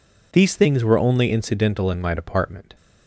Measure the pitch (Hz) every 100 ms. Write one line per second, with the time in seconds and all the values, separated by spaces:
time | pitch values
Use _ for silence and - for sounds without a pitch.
0 | _ _ _ 175 190 - 175 135 113 110
1 | 117 123 123 113 - 104 107 101 95 87
2 | 90 82 - 95 - 95 _ - _ _